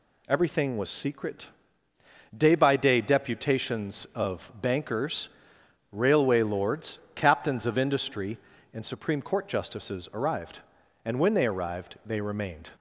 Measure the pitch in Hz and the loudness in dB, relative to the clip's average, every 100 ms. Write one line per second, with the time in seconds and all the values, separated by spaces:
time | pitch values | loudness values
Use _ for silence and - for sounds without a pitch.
0 | _ _ - 143 175 - 139 117 95 - | _ _ -2 2 2 2 0 -2 -4 -4
1 | 143 - - - - _ _ _ _ _ | -6 -6 -10 -10 -18 _ _ _ _ _
2 | _ - _ 113 156 160 147 139 135 123 | _ -20 _ 4 4 8 6 6 4 4
3 | 107 139 - 113 - 135 - 113 101 - | 4 0 2 -4 0 0 0 -4 -6 -8
4 | - - 107 90 - 107 123 131 - 110 | -10 -4 -2 -4 -12 -6 -2 -2 -2 -4
5 | 147 - - _ _ _ _ _ _ 101 | -2 -6 -8 _ _ _ _ _ _ 0
6 | 127 151 135 117 107 101 101 156 - - | 4 4 6 4 2 0 -2 -4 -8 -14
7 | - - 147 151 151 127 117 110 135 139 | -16 2 4 4 0 -2 -2 0 0 -2
8 | - 107 98 113 - - _ 113 - 120 | -4 -6 -6 -8 -14 -20 _ -12 -10 -8
9 | - 147 - 196 190 113 - 107 - 95 | -4 -4 -2 -4 -2 -6 -6 -12 -8 -8
10 | 87 107 143 127 82 - _ _ _ _ | -8 -4 -4 -4 -8 -16 _ _ _ _
11 | 113 123 180 214 123 92 87 87 95 - | -6 0 2 2 0 0 -4 -6 -10 -18
12 | 107 107 104 104 101 80 78 - | -6 -4 -4 -4 -6 -8 -18 -20